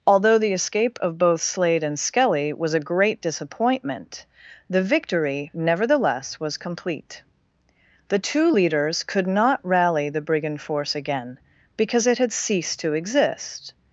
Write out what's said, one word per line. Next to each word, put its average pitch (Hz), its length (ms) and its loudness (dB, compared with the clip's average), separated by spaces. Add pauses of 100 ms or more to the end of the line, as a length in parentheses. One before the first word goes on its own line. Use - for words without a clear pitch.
Although 202 320 6
the 214 140 0
escape 214 460 -2
of 165 200 -4
both 170 220 4
Slade 165 420 0
and 147 160 -4
Skelly 156 540 0
was 160 200 -2
a 160 60 0
great 180 420 0
disappointment 160 1040 -4 (420)
the 185 140 2
victory 165 720 -2
nevertheless 170 840 0
was 151 180 -6
complete. - 640 -10 (880)
The 202 100 0
two 311 340 2
leaders 165 540 2
could 185 240 -2
not 214 380 2
rally 175 440 2
the 151 120 -4
brigand 151 400 -2
force 147 340 -4
again, 135 420 -6 (380)
because 220 320 0
it 240 120 2
had 247 120 2
ceased - 480 -2
to 156 140 -2
exist. 190 800 -2 (200)